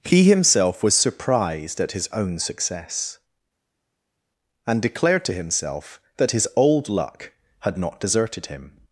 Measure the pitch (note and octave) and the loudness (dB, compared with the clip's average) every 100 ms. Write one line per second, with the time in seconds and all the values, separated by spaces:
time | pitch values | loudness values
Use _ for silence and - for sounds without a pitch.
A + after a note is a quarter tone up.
0 | - F3+ F#3 G3 F3 G#2+ F#2 - G#2+ - | 4 6 6 6 4 4 2 2 2 2
1 | B2+ - - B2+ F#2 D#2 D#2 - F2+ G2 | 0 -2 -2 0 0 -4 -8 -6 -4 -4
2 | - A2 F#2+ E2+ - - - F2 - - | -6 -4 -4 -4 -8 -6 -6 -8 -10 -8
3 | - - _ _ _ _ _ _ _ _ | -8 -12 _ _ _ _ _ _ _ _
4 | _ _ _ _ _ _ - A2+ A2+ - | _ _ _ _ _ _ -2 0 0 0
5 | E3 F#3 - F#2 E2 - D2+ C#2+ - - | 2 2 0 -4 -4 -6 -4 -8 -12 -20
6 | _ - C3 A#2 - - C#3 D3+ - G2 | _ -2 0 0 0 2 4 2 0 -4
7 | C#2 - - _ _ _ G#2+ F2 F2 - | -4 -10 -20 _ _ _ -4 -4 -6 -4
8 | G2+ A2+ A2+ - - C#2 C#2+ _ _ | -2 0 0 -6 -12 -14 -16 _ _